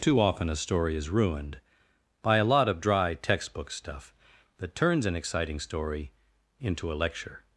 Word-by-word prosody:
Too 150 -7 +5
often 90 -5 +3
a 80 - -2
story 80 0 0
is 75 0 -5
ruined 80 -9 0 0.6
by 110 0 +5
a 105 - +5
lot 135 -2 +6
of 95 -5 0
dry 95 -3 +3
textbook - - -2
stuff - - -10 0.4
that 90 -1 -10
turns 165 -6 +3
an 90 -4 0
exciting 80 -1 -3
story 75 -2 -6 0.5
into 85 - -3
a 75 - -5
lecture. 85 0 -4
85 Hz, 165 wpm, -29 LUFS, 80-105 Hz, 0.6 s, lot